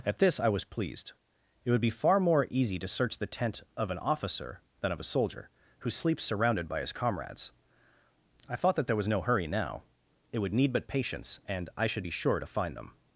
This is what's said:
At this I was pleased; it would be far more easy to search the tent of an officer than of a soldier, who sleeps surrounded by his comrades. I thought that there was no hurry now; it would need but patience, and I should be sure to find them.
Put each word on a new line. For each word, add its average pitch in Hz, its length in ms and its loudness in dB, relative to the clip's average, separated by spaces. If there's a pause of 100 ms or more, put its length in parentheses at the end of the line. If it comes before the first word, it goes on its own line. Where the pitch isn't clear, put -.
At 101 140 -2
this 190 200 4
I 117 100 4
was 101 140 0
pleased; - 500 -6 (500)
it 123 80 0
would 120 100 4
be 113 100 2
far 180 280 4
more 165 300 4
easy 110 300 0
to - 80 -4
search - 320 -2
the 104 120 -2
tent - 300 -2 (160)
of 104 140 -2
an 90 80 -2
officer 92 640 -4 (180)
than 95 120 0
of 80 80 -4
a - 120 -4
soldier, - 400 0 (280)
who 120 120 -2
sleeps - 320 0
surrounded 104 440 0
by 80 120 -2
his 69 120 -4
comrades. - 600 -4 (1000)
I 123 60 -2
thought 180 220 4
that 135 100 0
there 117 80 4
was 104 120 2
no 107 140 2
hurry 101 240 2
now; 78 380 -2 (480)
it 120 80 -2
would 98 160 0
need 131 180 4
but 120 160 0
patience, - 580 -4
and 92 300 -4
I 113 100 0
should 98 200 -2
be 87 80 -4
sure 104 280 0
to - 80 -6
find 82 300 -2
them. 55 160 -14 (220)